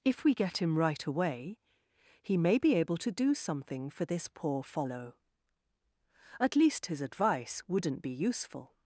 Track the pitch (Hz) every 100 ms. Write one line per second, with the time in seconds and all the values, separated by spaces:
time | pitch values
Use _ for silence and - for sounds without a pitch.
0 | 262 240 302 247 190 - 170 156 160 151
1 | - 143 180 123 143 220 _ _ _ _
2 | _ _ - 185 170 240 330 190 165 170
3 | 247 190 262 285 - 147 - 131 139 -
4 | 170 175 - - 156 139 - - 135 123
5 | 120 _ _ _ _ _ _ _ _ _
6 | _ _ - - 262 285 311 - - 147
7 | 135 - 214 143 120 - - 180 156 131
8 | 135 127 208 233 - - 120 _